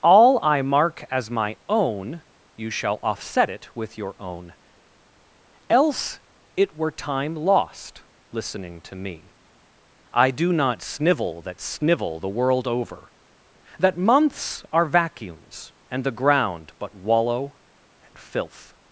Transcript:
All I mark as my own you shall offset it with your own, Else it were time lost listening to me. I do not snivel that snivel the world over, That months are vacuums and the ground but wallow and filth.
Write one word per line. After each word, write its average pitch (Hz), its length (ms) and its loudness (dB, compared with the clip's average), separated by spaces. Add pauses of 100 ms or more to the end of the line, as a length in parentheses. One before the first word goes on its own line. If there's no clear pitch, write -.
All 226 380 8
I 147 220 2
mark 147 480 0
as 127 180 -4
my 110 280 -2 (120)
own 139 540 -2 (320)
you 110 160 -8
shall 107 320 -4
offset 120 460 -2
it 101 260 -14
with 110 220 -8
your 101 220 -8
own, 87 340 -10 (1160)
Else 277 520 2 (340)
it 190 200 0
were 156 160 -2
time 143 440 -4
lost 160 680 0 (280)
listening 95 520 -8
to - 120 -16
me. 92 400 -10 (800)
I 127 180 4
do 160 220 0
not 131 280 0
snivel 120 600 0
that 90 180 -10
snivel 110 600 -2
the 95 80 -4
world 127 380 0
over, 120 440 -6 (680)
That 185 180 2
months 247 760 0
are 165 140 2
vacuums 135 880 -4 (160)
and 127 140 -4
the 131 80 0
ground 113 680 0
but 98 160 -8
wallow 113 640 0 (500)
and - 140 -20
filth. - 580 -10 (140)